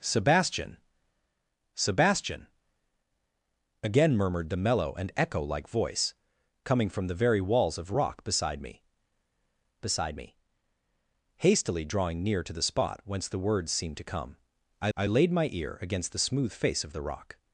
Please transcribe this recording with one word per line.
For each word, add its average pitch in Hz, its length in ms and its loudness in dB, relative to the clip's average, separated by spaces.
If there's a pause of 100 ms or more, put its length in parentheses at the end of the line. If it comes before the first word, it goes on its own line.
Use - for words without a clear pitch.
Sebastian! 139 720 2 (960)
Sebastian!" 139 720 2 (1400)
again 127 340 6
murmured 90 320 2
the 90 80 -2
mellow 92 380 0
and 92 200 -4
echo 131 280 0
like 73 240 -4
voice, - 480 -2 (480)
coming 123 260 2
from 92 160 -4
the 90 80 -2
very 107 260 4
walls 95 380 2
of 87 140 -8
rock 127 320 -2
beside 76 400 -2
me 58 180 -14 (1000)
beside 78 380 -4
me. - 180 -14 (1040)
Hastily 101 480 2
drawing 85 360 0
near 95 220 0
to - 100 -8
the 80 80 -4
spot - 420 -2
whence 98 240 -4
the 95 120 -4
words 95 320 0
seemed 78 260 -4
to - 60 -12
come, 73 340 -8 (420)
I 104 160 0
I 101 120 0
laid 143 260 4
my 165 200 0
ear 78 280 -4
against 92 320 -4
the - 60 -6
smooth 131 340 0
face - 320 -2
of 76 80 -12
the 80 80 -6
rock. - 380 -10 (140)